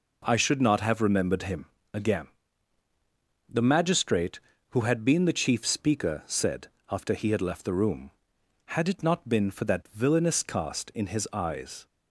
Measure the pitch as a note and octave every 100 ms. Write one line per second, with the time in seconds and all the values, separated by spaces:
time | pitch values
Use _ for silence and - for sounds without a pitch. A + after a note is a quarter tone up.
0 | _ _ - A#2 - C#3 A#2+ G#2 G#2+ A2
1 | G#2+ G2+ F2+ F#2 G2 E2+ - _ _ G#2+
2 | G#2 F#2 D2+ _ _ _ _ _ _ _
3 | _ _ _ _ _ A#2 B2 D3+ F3 F3+
4 | - F#2+ F2 - _ _ _ B2+ A2+ A#2
5 | A2 D#3+ F3+ - - A#2+ - - D3+ D3
6 | E2+ D2+ - - F#2+ B1+ - _ - G2
7 | - G#2 G#2+ G#2+ F2+ F2+ - F2+ G#2+ C#2+
8 | C#2 _ _ _ _ _ - - E3 G3
9 | D#3+ F3 A#2 A2+ G2+ - A2 F#2 - G#2
10 | C3 D#3+ E3+ - - F#2+ D2+ - - A2+
11 | G2 A2 G2+ G#2 E2+ C#2 C2 - - _
12 | _